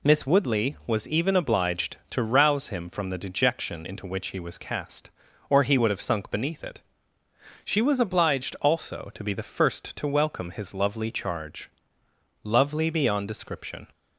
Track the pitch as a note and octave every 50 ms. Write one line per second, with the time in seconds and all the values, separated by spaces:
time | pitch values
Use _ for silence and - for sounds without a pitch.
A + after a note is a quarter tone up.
0 | - D3 D3+ - - C3+ D#3 G3+ F#3 B2 A2 G#2+ G#2+ C#3 - - - - A2+ G#2+
1 | - - - D#3+ E3 F#3+ F#3+ F#3 D#3 B2 A2 F#2+ F2+ F2+ F2+ - - - - -
2 | _ _ - C3 A2+ A2 A#2 C3+ D3 D3+ D3 C#3 - - G#2+ F2 E2+ F2+ - -
3 | G2 F#2 F#2 F2+ F#2 F#2+ F2+ - C3 B2+ - - - - F2+ D#2+ D#2+ G2 G2 G2
4 | - F2+ F2+ F#2+ - - - F#2+ E2+ E2+ - - - - A#2+ G2 E2+ - - -
5 | - - _ _ _ _ _ _ _ _ C#3 C#3 C3 G#2+ C#3+ B2 A#2 G#2+ G2+ -
6 | - - A#2+ G2+ F#2+ - - G#2+ A#2 D3+ E3 - - G2+ - - _ _ _ _
7 | _ _ _ _ _ _ _ _ - - - - _ - - G#3 A#3 C#4 C#4+ A#3+
8 | A#3+ F#3 F3 F#3 E3+ D#3 C#3+ C3 B2+ - - - - D3 D#3+ D#3+ - - - -
9 | - F#2+ - - G2 G#2 G2 G#2+ G#2+ - - - D#3+ C3+ - - - - - -
10 | - D3 C#3 C#3+ D3+ D3+ - - F#2 F2 - - G2+ - - F#2+ G2 G2+ G#2 A2+
11 | A2 A2+ - - - G2 F2 D#2+ D#2 D#2 - - - - _ _ _ _ _ _
12 | _ _ _ _ _ _ _ _ _ G#2 G#2+ A#2+ C#3 C#3+ D3 D#3 D#3+ D#3+ D3+ D#3+
13 | D3 A2+ G#2 G2+ G2+ G2+ G#2 - - - F#2 - - - - - F2 - _ _
14 | _ _ _